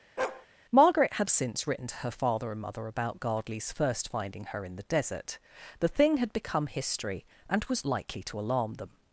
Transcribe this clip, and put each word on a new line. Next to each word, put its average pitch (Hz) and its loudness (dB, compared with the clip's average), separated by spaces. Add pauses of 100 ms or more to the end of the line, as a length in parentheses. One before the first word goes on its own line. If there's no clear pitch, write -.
(720)
Margaret 277 8
had 202 0
since - -2
written 127 -2
to - -8
her 120 -4
father 117 0
and 107 -6
mother 107 -6
about 117 -4
Gardley's 110 -2
first - 0
finding 104 -6
her 101 -6
in 90 -8
the 98 -8
desert. - -2 (400)
The 170 2
thing 302 6
had 240 0
become 151 0
history - -6 (240)
and 208 2
was 254 -2
likely 110 -2
to - -6
alarm 113 0
them. 101 -10 (180)